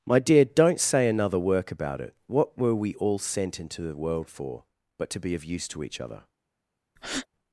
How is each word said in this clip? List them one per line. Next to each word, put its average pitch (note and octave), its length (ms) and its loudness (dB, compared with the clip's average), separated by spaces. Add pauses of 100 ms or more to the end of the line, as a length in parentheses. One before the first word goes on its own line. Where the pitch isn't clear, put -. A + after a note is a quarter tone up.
"My B2 140 4
dear, C#3+ 260 8
don't E3 340 4
say B2+ 280 2
another G#2 320 2
work F#2 320 0
about C#2+ 300 -6
it; A#1+ 140 -12 (120)
what C3+ 300 0
were A#2+ 180 2
we G#2 200 -2
all G2+ 240 0
sent F#2+ 400 -4
into E2 240 -10
the D#2+ 120 -6
world D#2+ 340 -4
for, B1+ 360 -10 (320)
but E2 140 -6
to - 80 -8
be F2 160 -4
of D2+ 100 -8
use E2+ 240 -6
to D#2 140 -8
each - 180 -10
other? A1+ 220 -12 (1300)